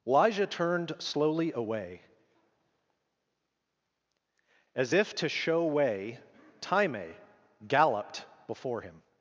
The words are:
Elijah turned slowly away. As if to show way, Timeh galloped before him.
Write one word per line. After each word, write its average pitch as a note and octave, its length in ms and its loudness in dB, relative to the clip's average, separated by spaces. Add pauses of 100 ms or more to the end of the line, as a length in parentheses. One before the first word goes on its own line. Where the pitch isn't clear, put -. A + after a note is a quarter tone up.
Elijah F#3+ 420 4
turned E3+ 520 -2
slowly D#3 540 0
away. G#2+ 480 -4 (2750)
As B2+ 220 0
if G3+ 220 2
to E3+ 120 -2
show E3 380 0
way, B2+ 540 0 (420)
Timeh A#2+ 540 0 (520)
galloped C3+ 580 2 (220)
before A#2 340 -6
him. E2 240 -16 (180)